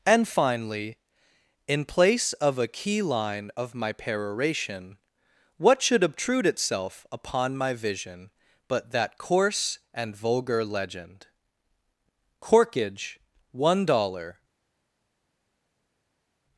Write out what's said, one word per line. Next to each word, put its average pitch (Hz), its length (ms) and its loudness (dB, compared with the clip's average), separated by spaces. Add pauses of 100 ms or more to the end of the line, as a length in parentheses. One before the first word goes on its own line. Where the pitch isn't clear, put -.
And, 226 220 6
finally, 113 680 -2 (680)
in 147 180 2
place 196 480 4
of 143 240 2
a 120 100 0
key 208 340 -4
line 107 540 -2
of 123 200 -8
my 110 160 -4
peroration, 104 1040 -4 (600)
what 247 240 4
should 220 220 4
obtrude 240 420 -2
itself 98 680 -2
upon 127 460 -4
my 131 160 -2
vision 98 580 -8 (360)
but - 240 -2
that 117 260 -2
coarse 196 600 0 (140)
and 113 220 -8
vulgar 117 480 0
legend: 95 640 -8 (1120)
Corkage, 127 760 2 (340)
one 170 340 2
dollar. 92 540 0 (2250)